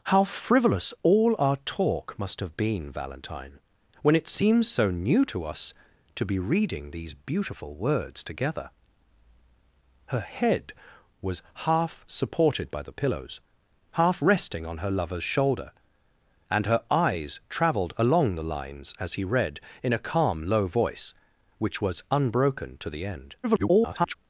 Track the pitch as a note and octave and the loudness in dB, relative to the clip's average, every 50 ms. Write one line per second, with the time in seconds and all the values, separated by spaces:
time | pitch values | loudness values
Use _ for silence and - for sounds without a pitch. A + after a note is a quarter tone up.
0 | _ - G3 G3 G3 F#3+ - - - - B3 C4 A3+ F#3 A2 F2+ - - - _ | _ 4 4 4 4 2 -2 -10 2 4 4 6 6 4 2 2 0 -4 -6 _
1 | - E3 F#3+ A3 A3 A#3 A3+ - C#3+ C3+ C#3 C#3 _ - - - F#3+ C#3 F2+ D2+ | 4 6 6 6 6 4 2 4 2 2 2 0 _ -6 -2 0 0 0 0 -2
2 | - - - - G2+ F#2+ - - G2 F2 - - G#2+ A2 A2 F2+ D2 C#2+ C2 D2+ | -4 -8 -8 -6 -6 -6 -4 -6 -6 -8 -2 -2 0 0 0 -2 -4 -6 -8 -8
3 | C2+ C2+ C2+ C2 - - D#2+ C#2 C2 C2+ C#2 C#2 _ _ _ _ _ _ _ - | -8 -8 -10 -12 -10 -10 -10 -10 -10 -14 -18 -20 _ _ _ _ _ _ _ 0
4 | - D3 D#3+ D#3+ D3+ - - - F#3+ G#3+ A3+ A#3 A3+ - - - A2 G2 F2+ F2 | 2 4 4 4 2 0 0 2 4 4 4 4 2 2 2 2 2 2 2 0
5 | F2 G#2+ E3 B3+ C4+ - - F#2 D#2+ D#2 D#2 - - - - _ _ _ _ _ | 2 4 4 4 4 2 -2 -6 -4 -4 -6 -4 -6 -6 -8 _ _ _ _ _
6 | _ _ _ - A2 F2+ G2 F#2+ F2+ G2+ D#3 G#3 G#3+ E3 - D2 C#2+ D2 D2+ E2+ | _ _ _ -4 -2 0 0 -2 0 0 2 2 2 0 -2 -8 -8 -10 -10 -10
7 | E2 D#2 C#2+ C#2 _ - D3 G3+ G2+ - G2 - - D2 D2+ D2+ G2+ C3+ D3+ A#2 | -8 -10 -12 -12 _ -4 -4 -2 -2 -4 -8 -10 -10 -12 -8 -4 -2 0 0 0
8 | D2 C2+ - - - - D#2+ - B2+ D3 D#3 - C2+ - _ _ _ _ _ _ | -2 -4 -8 -10 -8 -8 -6 -4 -4 -4 -4 -6 -10 -10 _ _ _ _ _ _
9 | _ _ _ _ _ _ _ _ _ _ _ _ _ _ _ _ _ _ _ _ | _ _ _ _ _ _ _ _ _ _ _ _ _ _ _ _ _ _ _ _
10 | _ - - A#2 G2 - - - A#3+ A#3 F3 - - - - - - - - - | _ -4 -4 -4 -4 -6 -4 0 2 2 2 2 -2 -10 -20 -18 -20 -20 -20 -20
11 | _ _ _ _ - F#2+ F2+ - _ - _ - - D#3+ D#3+ D#3+ E3 D#3+ - - | _ _ _ _ -4 -4 -4 -4 _ -16 _ -6 0 2 2 2 2 -2 -6 -14
12 | - - - - C#3 - - - E3 D3+ - - - - - D2 C#2 C#2 - - | -14 -10 -4 -4 -4 -2 2 2 4 4 2 0 -6 -6 -8 -8 -8 -10 -8 -4
13 | C#3 C3+ G2 C#2 C2 - - - _ _ _ _ _ _ _ _ _ _ - - | -2 -2 -2 -4 -8 -12 -16 -18 _ _ _ _ _ _ _ _ _ _ 0 2
14 | E3 F3+ F3+ - C#3+ F3 G#3 - - - - E2 D#2+ E2 E2+ D#2+ F2+ G2+ G2 G2 | 2 2 2 2 4 4 4 4 0 -4 -6 -6 -6 -6 -6 -4 -2 -2 0 0
15 | F2 F2+ F#2 E2+ E2 - - C#3 C#3 C#3 C3 - C2+ - _ _ _ _ _ _ | -2 -2 -4 -6 -4 -2 0 2 2 2 0 -2 -4 -14 _ _ _ _ _ _
16 | _ _ _ _ _ _ _ _ _ _ F#2 G#2+ G2+ G2+ A#2 A#2 - _ C#3+ D#3+ | _ _ _ _ _ _ _ _ _ _ -2 0 2 2 2 0 2 _ 0 2
17 | F3 C#3 F#2+ E2 D2+ C#2+ - - _ _ - - E3 E3 C3+ G#2+ F2+ D#2+ - - | 2 2 0 -2 -6 -8 -10 -14 _ _ -2 0 0 2 2 0 -2 -2 0 0
18 | A#2 B2 D3+ F3 D#3 G#2+ F2+ D#2+ D#2+ D#2+ D#2 C#2+ C2+ C2+ C#2+ C#2 C#2 - - - | 2 4 4 4 4 2 0 -2 -4 -4 -4 -4 -6 -8 -12 -6 -6 -6 -6 -4
19 | F#2+ E2+ - - G2 F#2 A#2 B2+ G#2 D#2+ C#2+ - - - - - - B2+ A#2+ A2+ | -6 -6 -4 -4 -2 0 0 0 0 0 -4 -10 -18 -20 -14 -6 -2 -2 -2 -2
20 | - - - C3+ D3+ A#2+ E2+ D#2+ D#2+ F2+ A2 A2 G2 F2+ - A#2+ A2 D2 - - | -2 -2 0 2 2 2 0 -2 0 2 2 2 2 2 2 0 0 0 -2 -6
21 | - - - _ _ _ _ _ _ _ _ _ A2 G2+ - - G#2 F#2+ F2+ - | -10 -10 -12 _ _ _ _ _ _ _ _ _ -4 -2 -2 0 -2 -2 -2 -4
22 | - _ C3+ C#3+ C#3 A#2+ G2+ B2 C3+ C#3 C3 - - C2 B1+ - - E2+ D2+ D2+ | -4 _ 0 2 2 2 2 2 2 2 0 -2 -10 -10 -10 -10 -8 -8 -6 -6
23 | F2+ G2+ F#2 C#2+ C2+ C#2+ - _ - A3+ A3 G3 - G3+ F3 G#3+ A3+ - - - | -6 -6 -6 -8 -12 -16 -16 _ 0 0 2 2 4 4 6 4 4 2 0 -2
24 | - - - _ _ | -2 -2 -2 _ _